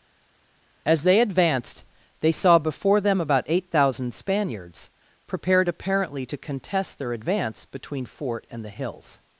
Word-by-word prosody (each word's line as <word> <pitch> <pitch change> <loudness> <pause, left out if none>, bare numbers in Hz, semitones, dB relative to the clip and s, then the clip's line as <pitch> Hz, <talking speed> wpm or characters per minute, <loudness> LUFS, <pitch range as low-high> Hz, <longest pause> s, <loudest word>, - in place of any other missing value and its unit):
As 160 -1 +4
they 185 +5 +6
advanced, 175 - +1 0.4
they 160 +1 +3
saw 170 0 +6
before 195 +7 +2
them 195 -2 +2
about 140 -6 +2
eight 180 +3 -1
thousand 130 -5 +2
Spaniards 115 - -4 0.4
prepared 185 0 +2
apparently 175 -6 -2
to 135 +4 -6
contest 165 +8 -5
their 125 -4 -4
advance 120 - -3
between 135 0 -8
fort 120 -3 -7
and 115 -2 -9
the - - -9
hills. 100 - -10
155 Hz, 140 wpm, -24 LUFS, 130-185 Hz, 0.4 s, they